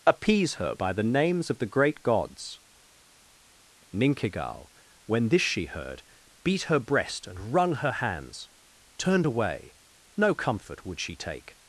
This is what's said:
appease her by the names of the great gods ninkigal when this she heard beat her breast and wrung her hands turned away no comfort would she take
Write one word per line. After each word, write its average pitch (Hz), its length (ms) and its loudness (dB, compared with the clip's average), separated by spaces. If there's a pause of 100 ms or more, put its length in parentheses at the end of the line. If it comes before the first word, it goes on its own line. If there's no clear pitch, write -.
appease 190 500 4
her 76 180 -2
by 95 200 -2
the 101 100 0
names 156 460 2
of 127 100 -4
the 123 80 -2
great 143 360 0
gods - 560 -2 (1300)
ninkigal 90 760 -2 (360)
when 117 220 2
this 170 140 6
she - 240 -2
heard 65 360 -10 (440)
beat 185 180 0
her 156 160 2
breast - 480 -2
and 95 260 -10
wrung 180 220 2
her 135 160 -2
hands 80 580 -6 (480)
turned 185 300 2
away 110 480 -2 (420)
no 208 180 4
comfort - 520 -4
would 92 140 -8
she 87 160 -8
take - 400 -10 (120)